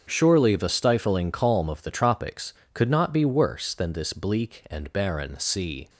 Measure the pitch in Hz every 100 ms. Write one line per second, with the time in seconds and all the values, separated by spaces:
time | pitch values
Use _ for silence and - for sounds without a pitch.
0 | - - 165 165 117 95 90 - 127 117
1 | 107 92 87 - 123 107 80 76 - -
2 | 120 110 - - - _ _ - 123 151
3 | 175 156 147 135 123 - - - 87 80
4 | 78 - 95 110 113 - - 78 73 98
5 | 98 78 71 - - 98 85 67 -